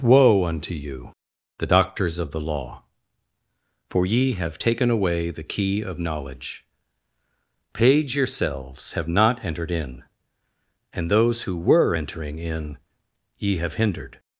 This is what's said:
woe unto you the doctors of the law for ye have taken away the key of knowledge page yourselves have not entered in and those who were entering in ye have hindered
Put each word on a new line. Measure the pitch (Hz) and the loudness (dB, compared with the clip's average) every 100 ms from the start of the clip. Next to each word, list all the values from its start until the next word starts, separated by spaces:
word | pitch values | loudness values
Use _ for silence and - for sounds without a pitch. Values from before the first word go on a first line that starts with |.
woe | 123 135 127 101 | 8 8 8 6
unto | 87 80 - | 2 -2 -6
you | 80 71 65 62 _ _ _ _ - | -8 -8 -10 -12 _ _ _ _ -10
the | |
doctors | 78 90 92 - 90 85 | 4 4 4 -2 -4 -2
of | 78 | -6
the | 80 | -4
law | 78 73 62 67 _ _ _ _ _ _ _ _ _ _ _ | -4 -4 -6 -14 _ _ _ _ _ _ _ _ _ _ _
for | 92 92 | -2 2
ye | 117 131 | 2 0
have | 92 82 - | -2 -4 0
taken | 117 117 120 | -2 2 0
away | 113 95 85 85 | 2 0 0 -2
the | 80 | -6
key | 82 - 98 101 | -8 -2 0 -2
of | 104 82 | -4 -4
knowledge | 82 78 67 65 - - _ _ _ _ _ _ _ _ _ _ _ | -4 -4 -8 -10 -12 -14 _ _ _ _ _ _ _ _ _ _ _
page | - 120 147 147 | 4 4 4 0
yourselves | 139 127 - 80 69 65 67 - | -2 -2 -2 -4 -4 -10 -14 -8
have | 92 80 | -6 0
not | 90 110 120 | 4 4 2
entered | 92 82 85 | -6 -6 -4
in | 87 71 62 - _ _ _ _ _ _ _ _ | -4 -4 -10 -18 _ _ _ _ _ _ _ _
and | - 85 | -6 0
those | 107 117 117 | 2 2 0
who | - 87 | -4 -2
were | 90 165 131 | 2 4 4
entering | 85 76 85 76 76 | 0 -4 -6 -8 -6
in | 85 80 76 71 _ _ _ _ _ _ | -4 -4 -6 -10 _ _ _ _ _ _
ye | 101 87 | -2 -2
have | 85 - | -2 0
hindered | 110 82 64 - _ | 0 -2 -10 -18 _